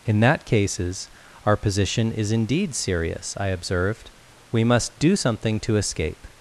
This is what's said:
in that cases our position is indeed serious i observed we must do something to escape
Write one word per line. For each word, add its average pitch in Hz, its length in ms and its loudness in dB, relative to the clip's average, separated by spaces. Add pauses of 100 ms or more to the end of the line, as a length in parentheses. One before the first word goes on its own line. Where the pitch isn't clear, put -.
in 107 160 2
that 139 240 4
cases 98 640 -2 (340)
our 104 120 4
position 104 560 0
is 107 200 -2
indeed 123 420 0
serious 85 640 -4
i 101 100 -4
observed 92 640 -2 (420)
we 113 120 2
must 120 360 2
do 175 160 4
something 110 480 0
to 110 160 0
escape - 500 -4 (140)